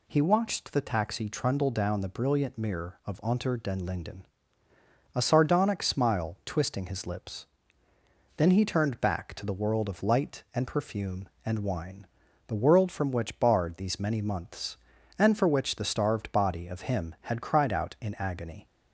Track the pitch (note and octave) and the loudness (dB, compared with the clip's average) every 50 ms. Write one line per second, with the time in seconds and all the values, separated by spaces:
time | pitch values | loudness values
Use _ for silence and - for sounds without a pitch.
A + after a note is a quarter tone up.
0 | _ _ - D3 D3 F3 G3+ A3+ A#3 - - - _ - - C#3+ C3+ - - A2 | _ _ 2 2 4 6 4 4 2 -2 -6 -8 _ -2 -2 -2 -2 0 0 0
1 | G#2 - - - A2+ G#2 - - - B2+ C3+ C#3+ D3 C3+ A#2+ A2 G2+ G#2 G#2+ G2+ | 0 0 -4 -6 -6 -6 -4 -2 0 0 2 2 0 0 0 0 0 0 0 0
2 | F#2+ F2+ - - A#2+ C3+ D3 C#3+ C#3+ B2+ - - A2 G#2+ F#2+ E2+ E2+ F2 - _ | -2 -4 -2 -2 0 2 2 0 0 -2 -4 -4 -4 -2 -2 -2 -4 -6 -10 _
3 | _ - F#2 - - A2+ A#2+ B2 - C3 B2 A#2 - G2+ F#2+ F#2+ F2+ F2 F#2 F2+ | _ -8 -8 -4 -2 -2 -2 0 0 -2 -2 -2 -2 -4 -4 -2 -4 -4 -4 -6
4 | E2 F2 F#2 F#2 - _ _ _ _ _ _ _ _ _ _ _ _ _ _ _ | -6 -8 -12 -12 -18 _ _ _ _ _ _ _ _ _ _ _ _ _ _ _
5 | _ _ _ B2+ - - D#3 D#3 D#3+ D3 F3 F3+ F#3+ G3+ G3 - - - - C#3 | _ _ _ -2 2 6 6 6 6 6 4 4 4 2 0 -2 -4 -4 0 2
6 | B2 A#2 G#2+ F#2 D#2+ E2 F2 _ _ - - D#3 C#3+ - - G2 F#2 E2+ F#2 F#2 | 2 2 2 2 -2 -4 -8 _ _ -4 -2 -2 -2 -2 -2 -6 -6 -6 -8 -8
7 | - F2+ F2 F#2 _ - - - - _ _ _ _ _ _ _ _ _ _ _ | -6 -8 -8 -8 _ -14 -16 -16 -16 _ _ _ _ _ _ _ _ _ _ _
8 | _ _ _ _ _ _ _ - D3+ F3+ F#3 G#3 G#3+ - - E3 D#3 C#3+ A#2+ - | _ _ _ _ _ _ _ 2 4 4 6 4 4 2 2 2 2 2 0 0
9 | - G#2 E2+ - - - - - - G2+ G2 F#2 G#2 G#2 A2 A2 A2 G#2 F#2 - | 0 0 0 -2 -6 -10 -12 -8 -6 -6 -4 -2 0 0 0 0 -2 -2 -4 -2
10 | - G#2 A#2 C3 C#3+ - - - _ _ - B2+ B2+ - - D3 - - - G2+ | 2 2 2 2 2 -2 -10 -20 _ _ -4 -4 -4 -2 -4 -6 -6 -4 -6 -4
11 | G2+ F#2+ F#2 F#2 G2 - _ _ _ A2 A2+ G#2+ G2+ G2 F#2 E2 E2 F2+ F#2+ G2 | -4 -4 -4 -8 -10 -12 _ _ _ -4 -2 -2 -2 -2 -2 -4 -4 -8 -12 -16
12 | G2+ _ _ _ _ _ _ _ _ - A#2 G#2 A2+ C#3+ E3+ F#3 F#3 F3+ - - | -20 _ _ _ _ _ _ _ _ -6 -4 2 4 6 6 6 4 2 -2 -4
13 | D3 C#3 B2+ A#2+ A2+ - - _ B2 A#2+ A2 F#2+ F2 E2 E2 - G2 F#2 - - | -2 0 0 -2 -2 -4 -2 _ 4 4 4 4 2 -2 -6 -6 -6 -6 -4 -4
14 | G2+ G#2 A#2 G#2+ G#2 G#2 G2+ F2 E2+ - - - - - - _ _ _ _ _ | -2 -2 -2 -2 -2 -2 -2 -4 -6 -8 -12 -10 -10 -10 -12 _ _ _ _ _
15 | _ _ - - G3+ A3 G#3+ - G3 E3+ C#3+ C3+ B2+ - - - G#2 - - - | _ _ 0 4 4 4 4 4 4 4 4 2 0 -2 -4 -4 -4 -4 0 2
16 | G#2 G#2+ A2+ A2 - - - G#2+ G2+ F#2+ E2 E2+ F2 F2+ F2+ F2 - - C3 G#2 | 2 2 2 0 -4 0 2 2 2 2 0 -4 -8 -8 -10 -8 -4 -2 -2 -2
17 | E2+ D#2+ D#2 _ - - A#2+ A#2 - - - D3+ C#3+ A#2+ G2+ E2 E2 - - _ | -2 -6 -10 _ -6 -6 -6 -6 -2 2 2 4 4 4 0 -2 -2 -4 -8 _
18 | A#2+ A2 G2+ - G2 F#2+ F2+ E2+ E2+ E2 E2 G#2+ - _ _ _ _ _ | -8 -8 -4 -4 -4 -4 -4 -6 -8 -10 -12 -14 -18 _ _ _ _ _